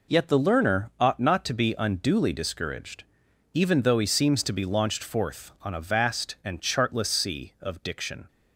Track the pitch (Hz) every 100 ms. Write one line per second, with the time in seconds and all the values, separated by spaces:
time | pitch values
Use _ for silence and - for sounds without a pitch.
0 | _ 156 160 143 151 254 165 95 110 _
1 | 123 - 127 185 - 117 113 104 107 92
2 | 127 214 127 76 78 - 80 60 - -
3 | - _ _ _ _ 156 185 165 120 117
4 | 104 - 143 143 - 98 92 104 107 -
5 | - 117 85 - - _ 101 85 87 107
6 | 117 - - - 104 87 - - 127 120
7 | 104 - 104 73 64 _ 95 87 - 82
8 | - - 92 _ _